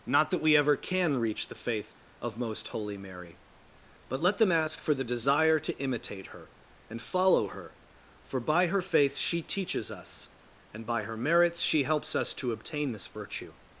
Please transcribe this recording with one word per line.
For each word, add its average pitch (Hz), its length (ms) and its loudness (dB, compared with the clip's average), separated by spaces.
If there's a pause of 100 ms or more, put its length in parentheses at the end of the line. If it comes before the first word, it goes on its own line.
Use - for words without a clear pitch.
Not 143 260 2
that 165 100 0
we 151 160 4
ever 147 180 4
can 175 420 0
reach 113 300 0
the 117 80 -10
faith 110 380 -4 (280)
of 110 160 -4
most 113 320 -4
holy 104 280 -4
Mary, 90 400 -12 (720)
but 135 120 -2
let 190 160 2
them 202 140 4
ask 160 280 2
for - 140 2
the 131 100 0
desire 143 560 2
to - 220 -2
imitate 117 460 -4
Her 85 240 -16 (380)
and 117 120 -8
follow 180 480 2
Her, 87 280 -12 (460)
for - 160 -4
by 156 280 2
her 185 140 0
faith 143 360 2
She - 240 0
teaches 135 500 -2
us, - 380 -4 (440)
and 113 120 -10
by 113 180 -2
her 110 140 -6
merits 170 440 2
She 151 220 4
helps 151 320 0
us 131 200 0
to 123 160 -2
obtain 143 400 -4
this 107 160 -4
virtue. 101 460 -8 (280)